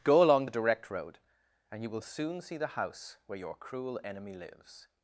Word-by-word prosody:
"Go 145 +5 +10
along 140 -5 +8
the 130 - -7
direct 115 -1 +1
road, - - -7 0.5
and 105 +1 -10
you 115 - -4
will 110 0 -6
soon 155 +9 -5
see 175 -1 -9
the 155 -1 -4
house - - -5
where - - -8
your - - -8
cruel 130 -1 -7
enemy 100 0 -10
lives. 90 -2 -16
130 Hz, 200 wpm, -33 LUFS, 110-150 Hz, 0.5 s, Go